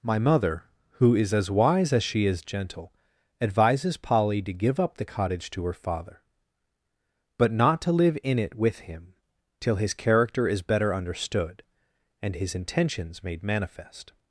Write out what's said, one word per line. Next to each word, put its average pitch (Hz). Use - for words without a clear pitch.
"My 110
mother, 110
who 120
is 104
as 101
wise 143
as 117
she 104
is 92
gentle, 95
advises 117
Polly 104
to 98
give 113
up 180
the -
cottage 90
to 87
her 90
father; 85
but 117
not 123
to 175
live 170
in 131
it 104
with 110
him 85
till 113
his 101
character 117
is 95
better 107
understood 90
and 101
his 92
intentions 92
made 87
manifest." -